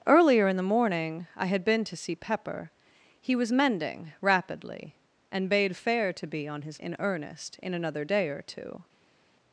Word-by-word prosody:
Earlier 270 - +8
in 190 -1 +2
the 185 - -1
morning, 175 -6 0
I - - -2
had 195 0 0
been 220 +2 +3
to 180 -3 -9
see 170 +1 -6
Pepper. 215 +4 -6 0.5
He 255 - 0
was 245 -1 0
mending, 210 - +1
rapidly; 190 -2 0 0.3
and 190 0 -3
bade 200 -3 +3
fair 230 -4 +1
to 180 - -9
be 150 -2 -6
on 150 0 -8
his 155 0 -13
in 170 - -8
earnest, 165 -4 -5
in 185 - -5
another 160 -4 -4
day 200 +4 +1
or 140 -1 -7
two. - - -13
190 Hz, 175 wpm, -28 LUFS, 165-215 Hz, 0.5 s, Earlier